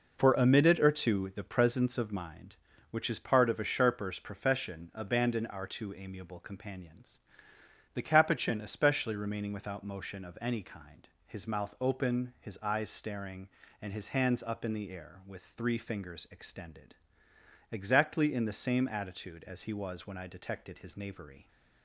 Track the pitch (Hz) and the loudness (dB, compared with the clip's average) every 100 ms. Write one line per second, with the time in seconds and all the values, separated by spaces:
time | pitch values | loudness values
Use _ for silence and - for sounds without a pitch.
0 | _ - 135 131 127 139 160 165 147 147 | _ 4 6 6 8 8 8 8 6 6
1 | - 101 95 104 - - 120 127 123 - | 2 2 0 -4 -2 4 4 4 0 0
2 | 107 101 85 82 87 - _ - _ 117 | -4 -4 -6 -12 -18 -20 _ -20 _ -6
3 | - 107 - 131 120 110 104 - 127 - | -4 -6 4 6 6 2 -2 4 4 4
4 | 98 - - 98 135 131 - 82 85 - | -6 -6 -12 -2 0 2 -2 -10 -10 -10
5 | 101 120 120 113 110 98 95 - 104 92 | 0 2 2 2 -2 -6 -8 -6 -6 -6
6 | 95 92 87 90 - 98 104 92 85 76 | -10 -10 -10 -12 -12 -10 -8 -8 -12 -18
7 | - - _ - - - - - _ - | -20 -20 _ -20 -20 -20 -20 -20 _ -8
8 | - 156 160 151 - 107 107 - 147 139 | 6 6 6 2 0 -2 -4 2 2 2
9 | - 104 104 104 101 101 104 101 101 98 | -2 -2 -2 -2 -4 -4 -6 -8 -6 -8
10 | - 98 90 87 120 117 90 - 73 76 | -8 -10 -12 -6 -4 -4 -6 -16 -18 -20
11 | - _ _ 107 110 107 104 - 131 131 | -20 _ _ -8 -4 -4 -4 -2 -2 0
12 | 127 123 123 - - - 107 110 107 - | 0 0 -2 -10 -12 -6 -2 -2 -2 -6
13 | 110 101 98 95 95 _ - _ 107 104 | -6 -6 -8 -10 -14 _ -20 _ -8 -6
14 | - 139 127 123 117 113 117 110 98 90 | -4 0 2 2 -2 -4 -4 -4 -6 -10
15 | 76 90 98 95 - - 117 117 - 104 | -12 -18 -16 -16 -16 -4 -2 -2 -2 -6
16 | 92 85 - - - - 85 76 73 - | -6 -10 -14 -14 -12 -10 -12 -16 -20 -20
17 | _ _ _ _ - - _ 107 98 131 | _ _ _ _ -20 -20 _ -8 4 6
18 | 156 - 151 127 110 - - 127 131 107 | 6 2 2 2 -2 -2 0 0 0 -4
19 | 95 - 92 82 - 92 - 104 95 90 | -6 -8 -12 -12 -12 -10 -6 -6 -6 -6
20 | - 92 92 92 - 107 - 85 90 - | -10 -10 -10 -10 -6 -6 -8 -14 -12 -8
21 | 101 92 76 69 - _ _ _ | -8 -10 -16 -18 -20 _ _ _